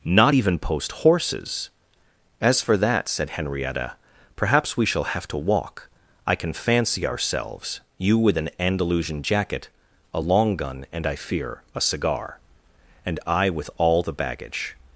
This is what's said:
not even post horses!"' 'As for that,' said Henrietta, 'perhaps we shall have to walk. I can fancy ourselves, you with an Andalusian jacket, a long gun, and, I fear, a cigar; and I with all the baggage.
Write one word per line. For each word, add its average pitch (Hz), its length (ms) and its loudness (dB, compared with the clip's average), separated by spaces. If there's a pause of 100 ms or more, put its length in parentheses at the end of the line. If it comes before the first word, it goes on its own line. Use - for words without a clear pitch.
not 110 320 4
even 101 260 4
post - 320 -2
horses!"' - 760 2 (720)
'As 123 200 4
for 107 160 2
that,' 107 320 0
said - 220 -4
Henrietta, 65 640 -4 (420)
'perhaps 120 420 0
we 117 80 2
shall 87 180 0
have - 240 -6
to - 100 -6
walk. 87 520 -2 (360)
I 92 100 2
can - 180 -6
fancy - 520 0
ourselves, 57 760 -6 (160)
you 101 200 4
with 107 200 4
an 78 120 -2 (100)
Andalusian 87 640 0
jacket, 101 460 -2 (440)
a 85 80 -2
long 95 360 4
gun, 67 380 -6
and, 80 140 -4
I 73 80 -2
fear, 67 480 -6 (120)
a - 60 -6
cigar; 73 600 -2 (640)
and 90 220 -2
I 90 220 2
with 80 280 -4
all 85 260 4
the 80 100 -4
baggage. 62 640 -6 (180)